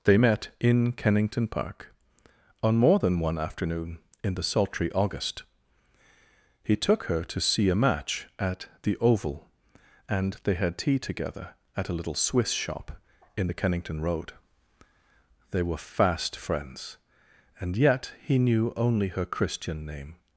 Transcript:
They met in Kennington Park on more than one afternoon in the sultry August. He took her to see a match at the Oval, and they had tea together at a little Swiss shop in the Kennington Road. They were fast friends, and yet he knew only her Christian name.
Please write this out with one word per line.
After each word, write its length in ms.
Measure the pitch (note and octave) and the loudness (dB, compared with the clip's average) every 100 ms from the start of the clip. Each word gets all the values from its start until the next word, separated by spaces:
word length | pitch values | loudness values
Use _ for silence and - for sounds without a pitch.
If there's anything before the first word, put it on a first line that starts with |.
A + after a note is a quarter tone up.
They 140 | - G2+ | 6 6
met 320 | A#2+ G#2+ - _ | 6 2 -4 _
in 340 | A#2+ A#2+ A#2+ | 4 4 2
Kennington 540 | A#2+ A2 G#2 G#2+ - A2+ | 0 2 2 2 -2 -2
Park 460 | - - - - _ _ _ _ _ _ _ | -2 -6 -10 -18 _ _ _ _ _ _ _
on 120 | A2+ | 2
more 220 | A2+ B2+ G3 | 6 6 6
than 220 | F#2+ F2 | 4 2
one 180 | D#2+ D#2+ | 0 -2
afternoon 640 | D#2 - E2+ E2 E2 E2 _ _ | -4 -4 -4 -4 -6 -12 _ _
in 100 | G2+ | -4
the 80 | F#2 | -2
sultry 500 | - A2+ G2 - E2+ | -2 0 0 0 -2
August. 500 | F#2 G2+ - - - - _ _ _ _ _ _ _ _ _ _ _ | 0 0 -2 -8 -8 -20 _ _ _ _ _ _ _ _ _ _ _
He 120 | - | 0
took 280 | G#2 - - | 0 2 0
her 200 | - E2 | 0 -2
to 140 | E2 - | -2 -4
see 300 | - - G2 | -2 2 2
a 60 | |
match 520 | F2+ C3 D2+ - - - - | 4 2 0 -4 -8 -10 -6
at 280 | F#2+ F#2 - _ | -4 -4 -12 _
the 160 | - F#2+ | -4 2
Oval, 480 | A#2 A2 D#2+ D2 - _ _ - _ _ - | 2 2 0 -8 -14 _ _ -20 _ _ -4
and 300 | G2 F#2+ - | -2 -2 -2
they 100 | - | -2
had 220 | F2 F#2 F2+ | 0 0 -2
tea 220 | - C#3 | -2 -2
together 540 | - - D2+ - E2+ _ _ | -2 -6 -6 -8 -16 _ _
at 140 | - F#2+ | -8 -4
a 40 | |
little 220 | E2+ E2 | -4 -4
Swiss 360 | D2+ - B2+ A2 | -4 0 0 0
shop 420 | - - D2 - - _ _ _ - | -4 -6 -8 -10 -16 _ _ _ -4
in 120 | F2+ | -4
the 80 | - | 0
Kennington 440 | F#2+ F2 - D#2 | 0 -2 -4 -4
Road. 340 | E2 E2 - - _ _ _ _ - _ _ _ _ _ _ | -2 -4 -6 -18 _ _ _ _ -20 _ _ _ _ _ _
They 140 | F#2+ | -2
were 200 | E2+ E2 | -2 -4
fast 520 | - - G2 E2+ - - | -8 2 2 2 -6 -10
friends, 640 | - D#2 C#2 B1+ - - _ _ _ _ _ - | -4 -4 -4 -16 -16 -18 _ _ _ _ _ -8
and 160 | F2+ G2 | -4 2
yet 360 | C#3+ B2+ - - | 4 2 -4 -16
he 140 | - C3 | 0 2
knew 360 | B2+ A2+ A2+ - | 4 4 2 0
only 320 | A#2+ A2+ G2 | 0 2 0
her 180 | F#2 F2 | -2 -4
Christian 580 | - F#2 - - D#2 | -2 -2 -2 -8 -8
name. 340 | D2+ D2 C#2+ D#2+ _ | -8 -10 -12 -16 _